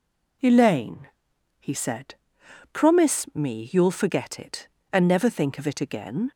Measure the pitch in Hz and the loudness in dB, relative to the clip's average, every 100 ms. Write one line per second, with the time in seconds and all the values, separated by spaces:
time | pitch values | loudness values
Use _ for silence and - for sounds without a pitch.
0 | _ _ _ _ 254 240 233 147 110 - | _ _ _ _ 4 6 6 2 -4 -14
1 | 143 _ _ _ _ _ - 139 - 113 | -20 _ _ _ _ _ -10 -6 -6 -8
2 | - - _ _ _ - _ - 302 349 | -12 -20 _ _ _ -20 _ 0 4 4
3 | 320 - - 151 143 110 117 180 180 175 | 4 0 -6 -6 -6 -6 -2 2 2 0
4 | 190 147 - - - - - _ _ 190 | -2 -2 -6 -16 -16 -18 -20 _ _ 0
5 | 175 180 240 - 143 135 143 - 143 110 | 2 2 0 -2 -6 -4 -8 -6 -8 -8
6 | 101 135 254 | -8 -8 -6